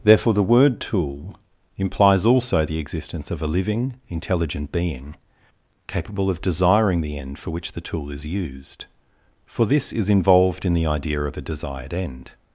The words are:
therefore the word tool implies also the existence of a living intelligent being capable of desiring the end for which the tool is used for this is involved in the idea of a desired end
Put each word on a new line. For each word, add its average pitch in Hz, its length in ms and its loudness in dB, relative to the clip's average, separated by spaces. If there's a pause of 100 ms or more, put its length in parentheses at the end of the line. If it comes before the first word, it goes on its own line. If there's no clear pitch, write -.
therefore 107 300 6
the 101 180 2
word 127 300 4
tool 76 560 -4 (400)
implies 98 480 4
also 117 400 2
the 78 160 -2
existence 78 520 -6
of 80 100 -4
a 80 60 -2
living 104 500 -2 (100)
intelligent 80 640 -2
being 73 460 -4 (720)
capable 98 420 -2
of 90 120 -2
desiring 90 600 4
the 73 160 -4
end 69 220 -8
for - 120 -8
which 82 220 -6
the - 80 -8
tool 73 300 -6
is 71 160 -8
used 76 600 -8 (600)
for - 200 0
this 135 280 0
is 104 180 0
involved 92 560 4
in 87 80 2
the 82 120 2
idea 76 360 0
of 73 160 -4
a 71 40 -6
desired 69 520 -6
end 76 380 -6 (220)